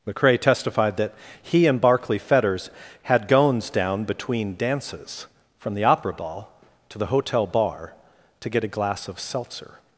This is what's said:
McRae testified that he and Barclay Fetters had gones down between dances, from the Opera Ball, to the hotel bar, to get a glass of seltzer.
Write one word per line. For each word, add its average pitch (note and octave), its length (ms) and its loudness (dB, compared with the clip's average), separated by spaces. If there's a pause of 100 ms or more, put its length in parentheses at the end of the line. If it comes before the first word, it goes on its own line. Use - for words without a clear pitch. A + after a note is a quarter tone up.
McRae B2 320 4
testified A2 580 2
that G#2+ 160 -2 (280)
he E3+ 260 4
and C3 120 2
Barclay B2 380 2
Fetters G#2 520 0 (340)
had A2+ 260 2
gones C3+ 420 4
down G2 360 -2
between G#2 500 -4
dances, - 720 -6 (320)
from G2+ 160 -6
the G#2 80 -2
Opera A#2+ 300 2
Ball, F2 360 -10 (400)
to - 80 -18
the G#2 100 -2
hotel B2 380 0
bar, E2+ 480 -2 (460)
to - 100 -10
get A2 140 0
a G#2+ 60 -6
glass G2+ 400 -4
of F#2+ 100 -14
seltzer. - 600 -10 (180)